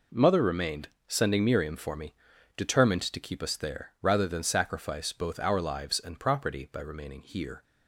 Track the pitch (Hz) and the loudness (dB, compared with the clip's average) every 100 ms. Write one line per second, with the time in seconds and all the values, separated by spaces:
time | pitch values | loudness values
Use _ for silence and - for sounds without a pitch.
0 | _ 117 143 185 104 87 85 76 - _ | _ 4 6 6 2 2 -2 -4 -12 _
1 | _ - 107 101 107 120 78 - - 78 | _ 0 2 4 4 4 2 -6 -8 -8
2 | 78 _ _ - _ - 101 - 123 92 | -10 _ _ -20 _ -8 0 6 6 4
3 | - - - 90 - - 78 69 - _ | -2 -8 -10 -8 -6 -6 -6 -8 -14 _
4 | 92 101 95 82 80 95 87 92 - 76 | 2 2 2 -2 0 0 -2 -6 -6 -6
5 | - - 85 - 90 101 82 71 71 - | -8 -6 -6 -2 0 0 -2 -6 -4 -4
6 | - 80 131 143 82 71 69 - 73 76 | -4 -4 -2 0 -2 -8 -10 -10 -10 -10
7 | 71 69 - 101 69 64 _ _ | -12 -14 -10 -8 -6 -10 _ _